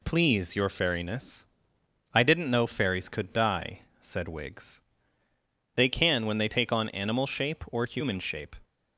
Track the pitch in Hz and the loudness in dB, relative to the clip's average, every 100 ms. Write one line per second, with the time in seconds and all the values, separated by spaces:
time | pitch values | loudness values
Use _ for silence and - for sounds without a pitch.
0 | - 165 165 107 87 101 98 - 92 87 | 0 2 4 4 2 0 0 2 0 0
1 | 87 120 - - _ _ _ _ _ _ | -4 -6 -8 -12 _ _ _ _ _ _
2 | _ - 123 165 151 123 117 - 98 92 | _ 4 6 4 4 2 2 2 0 0
3 | - - 92 113 110 90 - - _ _ | -4 -6 -4 0 0 0 -6 -14 _ _
4 | - 95 85 80 69 - - - _ _ | -8 -6 -6 -8 -10 -12 -16 -18 _ _
5 | _ _ _ _ _ _ _ - 127 - | _ _ _ _ _ _ _ 0 2 4
6 | 165 135 110 107 107 - 117 113 110 95 | 2 2 0 0 0 0 0 0 -2 -4
7 | 101 120 135 - 139 156 - 120 120 127 | -2 -2 -2 -4 -6 -6 -6 -4 -4 -4
8 | 123 92 - 76 73 - _ _ _ | -4 -4 -6 -8 -10 -16 _ _ _